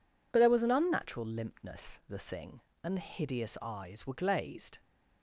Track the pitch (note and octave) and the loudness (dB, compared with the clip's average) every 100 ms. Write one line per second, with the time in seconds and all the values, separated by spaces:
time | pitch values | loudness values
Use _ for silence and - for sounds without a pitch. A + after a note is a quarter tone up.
0 | _ _ _ A3+ A#3+ A#3+ A#3 C4 F4+ D#4+ | _ _ _ 6 8 8 4 4 4 2
1 | - A#2+ A2+ A2+ A2+ - F#2+ F#2 - - | -2 -4 -4 -2 -4 -8 -12 -10 -10 -12
2 | - G2+ - F2+ D#2+ C#3+ _ _ E3+ F#3+ | -10 -10 -8 -8 -8 -16 _ _ -4 -4
3 | - - D3 B2+ A#2 A#2 A#2 G#2 F2+ G#2 | -6 -6 -2 -2 -2 -2 -4 -8 -8 -6
4 | - C3 F#3 F3 D2+ - - - _ _ | -6 -2 0 0 -2 -6 -8 -8 _ _
5 | _ _ | _ _